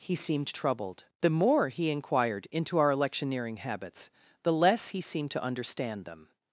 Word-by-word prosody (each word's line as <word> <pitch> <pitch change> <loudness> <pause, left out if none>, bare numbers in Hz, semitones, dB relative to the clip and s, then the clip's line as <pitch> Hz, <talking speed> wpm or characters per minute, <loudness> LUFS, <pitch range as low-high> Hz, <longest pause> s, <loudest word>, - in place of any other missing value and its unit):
He 180 - -2
seemed 155 -4 -3
troubled. 105 - -3
The 170 - +5
more 195 - +5
he 160 +4 -1
inquired 120 -8 0
into 165 +2 -1
our 150 -2 +6
electioneering 135 -4 -1
habits, - - -9 0.3
the 170 - +3
less 180 +8 +4
he 190 - -4
seemed 150 -4 -5
to - - -3
understand 125 -4 -5
them. 80 -2 -16
145 Hz, 165 wpm, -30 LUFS, 120-165 Hz, 0.3 s, our